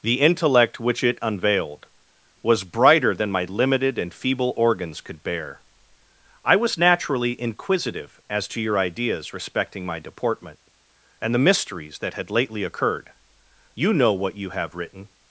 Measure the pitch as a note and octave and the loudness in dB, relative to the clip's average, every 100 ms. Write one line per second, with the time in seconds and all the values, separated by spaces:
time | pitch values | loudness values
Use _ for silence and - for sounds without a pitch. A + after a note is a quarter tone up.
0 | A2+ B2 D3 F3 D#3+ B2+ A#2 - A#2 A#2+ | 0 4 4 4 6 6 6 2 -2 2
1 | B2 A#2+ A2+ G2+ G#2 G2 D#2 D2 - _ | 0 0 -2 0 2 2 0 -8 -18 _
2 | _ _ _ _ A2+ A2 F#2+ A2 C3 D#3+ | _ _ _ _ 2 2 0 6 6 8
3 | B2 F#2 G#2+ F#2+ F#2 G2+ C3 C3 C3+ A#2+ | 4 0 0 0 -2 0 0 2 0 -2
4 | F2 - C3 B2+ B2+ A#2 A#2 G2 E2+ D2+ | -6 -4 -4 0 -2 2 2 2 -4 -10
5 | - D#2+ F#2 E2+ D2+ D2 _ _ _ _ | -14 -10 -6 -6 -8 -14 _ _ _ _
6 | _ _ _ _ A#2+ F#3+ A3+ - F3 F3 | _ _ _ _ -2 0 -2 2 2 2
7 | - C3 A#2+ B2 A#2+ G#2 - F#3 B2 F2 | 0 -2 -2 -4 -6 -6 -4 -4 -4 -8
8 | D2 _ - G#2 F#2+ A#2 A2 G#2 F#2 F2 | -12 _ -6 -6 -4 -6 0 0 0 -2
9 | A#2+ F2 - F#2 - A2 G2 G2+ F2+ E2 | -4 -4 -6 -10 -4 -4 -4 -6 -8 -8
10 | D#2+ - A#2+ A2+ E2+ D2 _ _ _ _ | -10 -4 -2 -2 -8 -20 _ _ _ _
11 | _ _ A#2 A#2+ D3 F#3+ - F2+ D#2 - | _ _ -2 2 4 2 -2 -10 -12 -8
12 | A2 G#2 F#2 G#2+ B2+ A2 F#2 - B2 D#2+ | -8 -6 -2 -2 -2 -4 -8 -2 -2 -2
13 | - _ _ _ _ _ _ - F3 F#3 | -10 _ _ _ _ _ _ -4 0 4
14 | A#2+ G2 F#2+ G2 F#2+ F#2 E2 F2 E2+ F#2+ | 4 2 -2 -4 -8 -6 -6 -8 -10 -12
15 | G#2 _ _ | -18 _ _